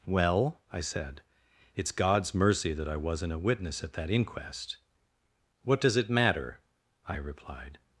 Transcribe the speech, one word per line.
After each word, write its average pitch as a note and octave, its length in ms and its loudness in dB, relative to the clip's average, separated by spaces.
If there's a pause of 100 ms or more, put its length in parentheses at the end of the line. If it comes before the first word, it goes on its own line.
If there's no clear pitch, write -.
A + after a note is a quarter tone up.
"Well?" F#2 520 4 (140)
I F#2 60 -4
said. D2 420 -8 (540)
"It's F#2+ 160 -4
God's G2 420 2
mercy F#2+ 400 2
that D2+ 140 -4
I D2+ 100 -2
wasn't E2 360 -2
a D#2+ 40 -4
witness F#2 460 -2
at - 100 -12
that D#2 160 -6
inquest." - 680 -4 (840)
"What C3 180 2
does B2 160 4
it A2+ 140 2
matter?" F#2 500 2 (460)
I D2+ 120 -4
replied. C#2 600 -12 (240)